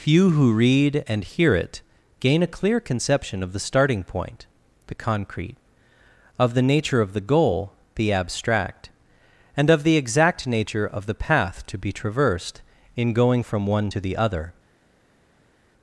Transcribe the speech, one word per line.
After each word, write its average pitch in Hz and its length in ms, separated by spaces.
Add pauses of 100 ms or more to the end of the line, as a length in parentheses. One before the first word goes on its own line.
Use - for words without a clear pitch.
Few 175 280
who 139 220
read 139 540
and 104 180
hear 151 320
it - 240 (400)
gain 143 200
a 175 140
clear 226 240
conception 123 640
of 92 80
the 101 80
starting 135 440
point, - 420 (420)
the - 80
concrete; 101 600 (840)
of 123 140
the 127 80
nature 135 400
of 98 100
the 98 160
goal, 110 460 (240)
the 107 160
abstract; 95 760 (680)
and 147 120
of 156 140
the 160 140
exact 147 500
nature 110 400
of 98 180
the 101 100
path 113 520
to - 100
be 98 140
traversed 107 720 (340)
in 120 160
going 123 320
from 101 240
one 104 240
to 98 140
the 92 160
other. 90 360 (1300)